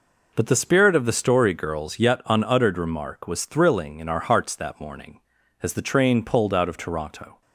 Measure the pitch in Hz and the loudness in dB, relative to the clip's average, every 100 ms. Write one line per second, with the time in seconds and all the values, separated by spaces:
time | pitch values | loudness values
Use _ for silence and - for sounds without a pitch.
0 | _ _ _ - 120 123 - 175 202 165 | _ _ _ -4 0 0 2 4 4 4
1 | 120 - - 127 113 82 78 78 78 - | 0 0 2 4 4 0 -6 -6 -8 0
2 | 113 123 - 110 104 127 117 87 82 80 | 2 2 0 0 2 2 2 0 -4 -4
3 | 69 - - 85 - 143 170 107 73 73 | -8 -12 -10 -8 -6 2 2 2 -6 -10
4 | 82 82 - 110 - - 76 - 76 67 | -6 -6 0 0 0 -8 -10 -10 -14 -14
5 | - - _ _ _ _ 87 - - 139 | -16 -20 _ _ _ _ -6 -6 0 2
6 | 131 120 113 123 104 95 87 - - 82 | 4 2 2 0 2 0 -2 -4 -6 -6
7 | 76 - 82 - _ | -6 -14 -20 -20 _